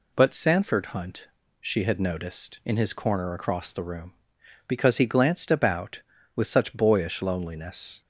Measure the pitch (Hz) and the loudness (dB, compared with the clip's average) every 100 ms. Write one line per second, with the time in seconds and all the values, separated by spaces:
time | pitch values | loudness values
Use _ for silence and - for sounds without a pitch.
0 | _ - 131 - 160 175 196 104 - 98 | _ 2 4 4 2 2 2 -2 -2 -10
1 | 90 - - _ _ _ - 117 101 95 | -10 -12 -18 _ _ _ -4 -2 0 0
2 | 92 80 87 - - - - 107 107 - | -2 -2 -4 -4 -4 -6 -4 0 0 -2
3 | 113 101 90 87 - 90 - - 87 85 | -2 -2 -2 -4 -4 -4 -4 -6 -8 -10
4 | 87 _ _ _ - _ - 127 131 - | -12 _ _ _ -20 _ -8 2 4 4
5 | 117 127 135 175 - 156 110 87 98 - | 2 4 2 2 0 2 2 0 -8 -14
6 | _ _ _ - 110 131 - 110 110 104 | _ _ _ -2 2 2 2 2 4 4
7 | 82 - 95 92 85 80 82 - - - | 2 -4 -2 -2 -4 -10 -8 -4 -4 -4